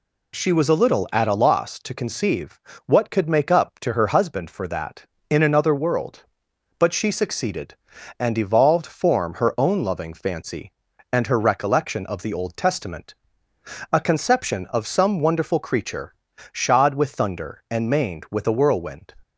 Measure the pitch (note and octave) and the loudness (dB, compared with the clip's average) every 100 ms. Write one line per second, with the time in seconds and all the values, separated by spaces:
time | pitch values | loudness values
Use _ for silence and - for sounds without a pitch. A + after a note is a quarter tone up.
0 | _ _ _ - F#3+ E3 C#3+ D#3+ A#3+ B2 | _ _ _ -6 0 2 4 4 4 2
1 | F2+ A2 G#2+ G2+ B2+ F#2 G#2+ - - - | 0 0 2 4 4 2 -2 -14 -12 -8
2 | A#2+ - G#3 A2 D2 _ - - - E3 | -6 -2 -2 -2 -6 _ -20 -20 2 2
3 | A3 G3 D#3+ D#3 D3 F3+ - _ B2+ A2+ | 4 -2 2 0 4 2 2 _ -4 0
4 | G#2+ D#3 F#3 G2 E2+ - F2+ E2 D2+ - | 2 2 0 -6 -8 -8 -6 -6 -8 -12
5 | _ _ _ D3+ D3+ D3 D#3 C#3+ E3 B2 | _ _ _ 2 4 2 2 0 -2 -4
6 | - - _ _ _ _ _ _ E3+ - | -6 -14 _ _ _ _ _ _ 0 2
7 | G#3+ - G3+ - A2+ D#2+ D2 - _ - | -4 -2 -4 -4 -6 -6 -12 -18 _ -20
8 | - - B2 A2+ G2 A2 C#3 E3+ - - | -20 -4 -2 0 2 4 6 4 -2 -2
9 | F3+ A#2 E2+ F2 A#2 - D3 G3+ G#2 F2 | 0 2 -2 0 0 2 0 0 -2 -4
10 | E2 D#2+ F#2+ E2 - D#2 - _ _ _ | -8 -6 -6 -6 -8 -12 -14 _ _ _
11 | _ B2 A2 A#2+ G#2+ G2 G2+ C3 - G#2 | _ -2 0 2 2 0 0 0 -2 -8
12 | F#2+ G2 A2+ F2 F2+ - F3+ - - E2+ | -6 -8 -6 -6 -6 -2 -2 -2 -10 -12
13 | - _ _ _ _ _ - - - D#3 | -14 _ _ _ _ _ -20 -18 -2 0
14 | - D#3+ - B3+ - G2 F#2 A#2 G#2+ - | 2 0 2 0 0 -6 -2 -4 -2 0
15 | F#3+ G3 D3+ E3 D#3 E3 - A#2 - C#2+ | 2 2 0 0 -2 -4 0 -4 -2 -10
16 | C#2 _ _ - - - - B2+ C#3+ C#3 | -10 _ _ -20 -16 -6 2 4 4 2
17 | C#3 - G#2+ E2+ D2+ - _ A#2 A2+ D3 | -4 -2 -4 -4 -10 -12 _ -4 0 0
18 | A2+ D#2+ - G#2 G#2+ A2+ C#3+ G#2 E2 C#2+ | -2 -6 -6 -4 -2 2 2 0 -4 -12
19 | - - _ | -18 -20 _